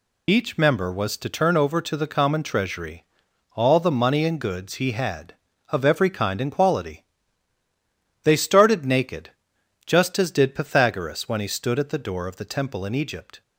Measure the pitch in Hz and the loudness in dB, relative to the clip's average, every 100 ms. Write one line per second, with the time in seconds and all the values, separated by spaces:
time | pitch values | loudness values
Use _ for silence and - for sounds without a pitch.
0 | _ _ - 220 233 - 151 117 90 92 | _ _ 0 0 0 2 2 2 -2 -4
1 | 104 - - - 160 175 143 165 165 151 | -4 -4 -10 -2 0 2 2 -2 -4 -6
2 | 151 - 143 156 151 113 95 - 82 82 | -4 0 0 0 -2 -4 -4 -8 -12 -14
3 | _ _ _ _ _ - 120 165 175 131 | _ _ _ _ _ 0 4 4 2 2
4 | 123 147 160 160 113 90 101 - 131 110 | 0 0 -2 -2 -6 -6 -10 -6 -4 -2
5 | 123 80 76 _ _ _ _ 147 139 160 | -6 -6 -14 _ _ _ _ 0 2 2
6 | 190 185 104 95 139 - 190 131 82 76 | 0 0 -2 -2 -4 2 2 2 -6 -16
7 | _ _ _ _ _ _ _ _ _ _ | _ _ _ _ _ _ _ _ _ _
8 | _ _ 156 151 - 190 220 208 131 131 | _ _ 2 2 6 6 6 4 2 0
9 | 127 78 - _ _ _ _ _ - 165 | 0 -10 -14 _ _ _ _ _ 2 2
10 | 180 - 180 - 135 - 143 143 120 95 | 2 0 0 2 2 0 0 4 4 0
11 | 82 76 - 110 101 - 120 120 143 151 | -8 -8 -6 -4 -4 -4 -2 -2 -2 -4
12 | 117 92 90 - 101 - 135 98 98 127 | -4 -6 -6 -10 -8 -6 -6 -6 -4 -4
13 | 151 85 - - _ | -6 -10 -14 -20 _